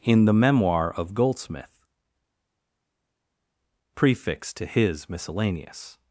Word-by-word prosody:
In 115 -2 +5
the 105 - +5
Memoir 105 -9 +3
of 85 +3 -8
Goldsmith, 125 +3 -3 2.1
prefixed 135 -4 -1
to - - -7
his 90 -10 -1
Miscellaneous. 85 -1 -7
105 Hz, 90 wpm, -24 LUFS, 85-120 Hz, 2.1 s, In